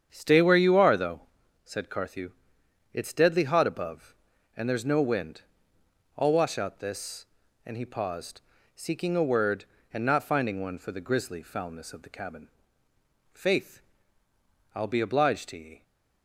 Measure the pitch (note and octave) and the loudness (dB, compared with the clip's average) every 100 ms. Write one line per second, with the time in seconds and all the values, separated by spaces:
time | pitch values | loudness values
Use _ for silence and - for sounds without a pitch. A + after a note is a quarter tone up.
0 | _ - - D#3 E3+ F3+ F3+ F#3 F#3 G2+ | _ -14 6 6 8 6 6 6 6 4
1 | F2 E2 - _ _ _ - G#2+ F2 G#2+ | 0 -6 -18 _ _ _ -10 -8 -6 -6
2 | F#2 - F2+ _ _ _ _ _ _ - | -6 -8 -12 _ _ _ _ _ _ -10
3 | - - E3+ E3+ C3+ E3+ B2+ F#2 E2+ D#2+ | -8 2 4 4 2 2 2 -2 -10 -10
4 | - _ _ _ _ - A#2 B2 B2+ D3 | -20 _ _ _ _ -8 -4 -2 0 0
5 | C3 G#2+ D#2+ - _ _ _ _ _ _ | 2 -2 -4 -16 _ _ _ _ _ _
6 | _ - D3 D#3+ D#3 - G2 - G2+ G2+ | _ -2 2 2 2 -2 -6 -6 -8 -8
7 | - - - _ _ _ - A#2 A#2+ - | -12 -14 -18 _ _ _ -12 -10 -8 -6
8 | G2 E2+ - - _ _ _ - - D#3+ | -4 -6 -12 -20 _ _ _ -12 -8 -4
9 | F3+ F3 D3 A#2 G#2+ G2+ - _ _ A2+ | -2 0 2 2 2 0 -8 _ _ -4
10 | A#2+ C#3+ - D3 A#2+ G2 F#2+ F2+ - F#2+ | 0 0 0 -2 0 -4 -8 -8 -10 -10
11 | E2+ B2+ - F2 D#2 G#2+ F2+ E2 - E2 | -2 -2 -2 -12 -8 -8 -8 -12 -14 -16
12 | - - G2 D#2 D2+ _ _ _ _ _ | -18 -12 -12 -12 -20 _ _ _ _ _
13 | _ _ _ - F3+ F#3 - - _ _ | _ _ _ -4 0 0 -2 -20 _ _
14 | _ _ _ _ _ _ _ G#2 G#2+ A#2+ | _ _ _ _ _ _ _ -8 -2 0
15 | G#2+ B2+ D3 A2+ - E2+ D#2 D#2 _ _ | 0 2 2 0 -8 -16 -16 -20 _ _
16 | _ _ | _ _